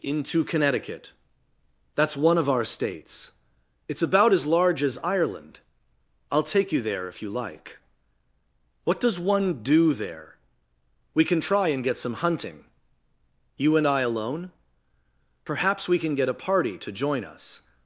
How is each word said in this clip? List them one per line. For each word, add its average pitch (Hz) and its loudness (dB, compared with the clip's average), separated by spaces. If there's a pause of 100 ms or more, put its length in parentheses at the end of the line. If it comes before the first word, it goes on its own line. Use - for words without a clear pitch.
"Into 151 0
Connecticut?" 139 -2 (840)
"That's 151 0
one 165 4
of 143 2
our 123 2
States. - -4 (560)
It's 143 -2
about 190 4
as 143 2
large 170 2
as 135 0
Ireland. 120 -2 (720)
I'll 147 2
take 196 0
you 143 0
there 98 -4
if 90 -12
you 104 -6
like." 101 -10 (1040)
"What 180 0
does 208 0
one 185 0
do 151 4
there?" 85 -10 (760)
"We 160 4
can 165 2
try 196 2
and 135 -2
get 123 -2
some 120 -4
hunting." 160 -2 (920)
"You 151 2
and 151 2
I 139 2
alone?" 123 -4 (920)
"Perhaps 180 -2
we 175 4
can 151 -2
get 131 2
a - -6
party 135 0
to - -10
join 127 -2
us." - -10 (240)